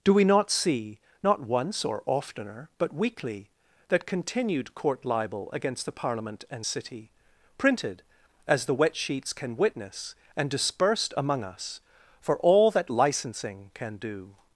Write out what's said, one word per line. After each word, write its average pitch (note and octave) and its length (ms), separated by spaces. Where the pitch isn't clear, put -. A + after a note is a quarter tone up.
Do G3 100
we G3+ 100
not G3+ 260
see, A2 480
not C#3 260
once B2 380
or G#2+ 220
oftener, A#2+ 640
but D#3 160
weekly, C#3 540
that F3 180
continued F#3 680
court C#3+ 320
libel A2 480
against C3 320
the C#3+ 60
Parliament A2 580
and A2+ 160
City, A2+ 480
printed, G#3+ 460
as C#3+ 200
the C#3 80
wet D#3 220
sheets - 380
can A#2+ 240
witness, B2 580
and C#3+ 140
dispersed - 680
among C#3 260
us, - 380
for - 200
all G3+ 300
that F#3 200
licensing A2 840
can G#2+ 240
do? G2+ 400